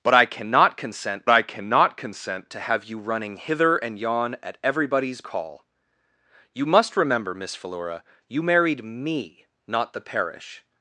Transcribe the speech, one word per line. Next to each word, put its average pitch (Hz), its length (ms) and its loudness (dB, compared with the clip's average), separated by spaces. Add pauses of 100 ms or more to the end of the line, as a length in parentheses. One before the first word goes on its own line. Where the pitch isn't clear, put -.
But 120 100 6
I 123 120 8
cannot 120 520 2
consent 104 520 -6
I 117 120 6
cannot 113 560 0
consent 98 540 -10
to 110 100 -12
have 110 240 -2
you 110 140 -12
running 107 400 -6
hither 165 400 2
and 113 200 -6
yon 117 460 0
at - 200 -12
everybody's 135 580 0
call. 80 440 -8 (880)
You 135 120 -2
must 196 300 4
remember, 120 380 2
Miss 92 220 -8
Philura, 87 480 -8 (240)
you 139 140 -4
married 170 420 2
me, 120 600 -6 (220)
not 117 260 -2
the 110 80 -8
parish." - 600 -6 (160)